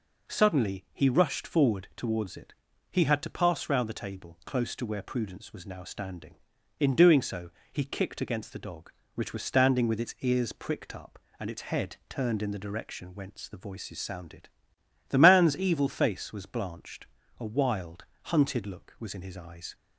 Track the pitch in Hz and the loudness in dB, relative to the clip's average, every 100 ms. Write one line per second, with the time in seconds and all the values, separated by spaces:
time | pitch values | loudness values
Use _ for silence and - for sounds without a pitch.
0 | _ _ _ - 214 160 107 95 _ - | _ _ _ 2 4 6 2 -2 _ 2
1 | 135 127 135 - - 165 135 98 - - | 4 6 2 0 -2 4 4 4 -6 -6
2 | 117 110 98 - - _ _ _ _ 190 | -2 -2 -2 -8 -16 _ _ _ _ 0
3 | 143 151 - - 175 170 - 135 110 107 | 2 2 -2 0 0 0 -2 -2 -2 -6
4 | 104 95 85 - - 127 117 - 110 104 | -8 -8 -14 -16 -4 -4 -2 -4 -4 -4
5 | - 123 104 90 - 95 87 92 90 - | -4 -4 -4 -8 -12 -14 -10 -10 -10 -8
6 | 95 90 76 - _ _ _ _ 139 127 | -6 -8 -12 -20 _ _ _ _ 0 8
7 | 175 147 - 90 87 _ _ - 139 - | 8 8 4 -8 -10 _ _ -6 -6 -4
8 | - - 131 113 - 110 101 85 - _ | -4 -4 -4 -4 -4 -10 -10 -12 -16 _
9 | _ - 117 117 - 131 131 127 117 110 | _ -6 -4 -6 0 4 4 4 0 0
10 | 117 - 127 127 117 - - 151 - - | -4 -4 0 0 0 -6 -6 -6 -6 -14
11 | 78 - _ _ 110 113 - 160 92 - | -14 -20 _ _ -8 -8 -4 -4 -4 -8
12 | _ - 123 110 104 101 101 104 - - | _ -4 -2 0 -2 -4 -6 -6 -8 -12
13 | 92 95 95 - - 90 104 95 - 85 | -12 -10 -12 -12 -14 -12 -10 -10 -10 -10
14 | - 92 85 95 - _ _ _ _ _ | -8 -8 -10 -16 -20 _ _ _ _ _
15 | _ 135 165 185 170 139 190 147 139 - | _ 8 10 10 6 2 -2 0 0 2
16 | 139 90 - 107 - 117 95 85 - - | 0 0 -10 -10 -8 -6 -6 -8 -14 -18
17 | - _ _ _ 113 117 131 101 85 85 | -20 _ _ _ -4 0 0 -2 -6 -14
18 | - _ - 160 139 123 101 90 - - | -20 _ -2 2 2 0 -4 -10 -14 -12
19 | 110 92 92 90 85 85 - - _ | -10 -8 -8 -10 -12 -14 -14 -16 _